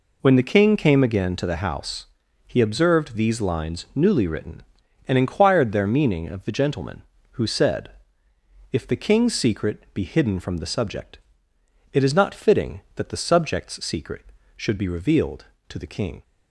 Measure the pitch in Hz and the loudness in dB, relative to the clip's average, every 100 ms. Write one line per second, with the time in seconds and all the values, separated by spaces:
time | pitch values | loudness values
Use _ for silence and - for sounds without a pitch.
0 | _ _ 139 131 127 202 214 208 156 139 | _ _ 4 4 4 4 4 4 4 4
1 | 127 107 90 90 87 80 90 69 - - | 4 0 -2 -2 -4 -4 -4 -6 -10 -14
2 | - _ _ _ _ 123 107 113 170 165 | -16 _ _ _ _ 0 0 2 2 2
3 | 147 110 110 113 98 82 78 85 - 135 | 0 -2 -2 0 -2 -2 -4 -8 -8 0
4 | 185 170 90 73 - - - _ _ _ | 2 2 0 -4 -10 -16 -20 _ _ _
5 | - 127 127 - 196 185 120 104 98 131 | -2 0 0 4 4 4 2 0 0 0
6 | 143 85 82 95 - 107 143 113 60 50 | 0 -2 -6 -8 -8 -2 -2 -2 -10 -14
7 | _ _ _ - 107 - 143 64 - - | _ _ _ -6 -4 0 0 0 -10 -20
8 | _ _ _ _ _ - - - - 123 | _ _ _ _ _ -20 -6 -6 -2 -4
9 | - 214 240 - 120 98 107 - _ - | 2 2 2 2 0 0 -4 -6 _ -8
10 | 92 160 123 92 98 87 85 - 104 85 | -2 0 0 -2 -4 -6 -4 -4 -4 -6
11 | - - _ _ _ _ _ _ _ 143 | -12 -20 _ _ _ _ _ _ _ 0
12 | 135 156 202 - - 180 69 95 _ - | 2 2 0 0 2 2 0 -10 _ -10
13 | - - - 170 156 87 - - - 85 | -8 -8 2 2 2 -6 -8 -12 -6 -8
14 | - - - - _ - - 98 98 87 | -8 -14 -14 -20 _ -8 -4 -2 -2 -2
15 | 104 156 73 71 - _ _ - - - | 0 2 0 -6 -18 _ _ -14 -10 -6
16 | 95 - _ _ _ | -8 -8 _ _ _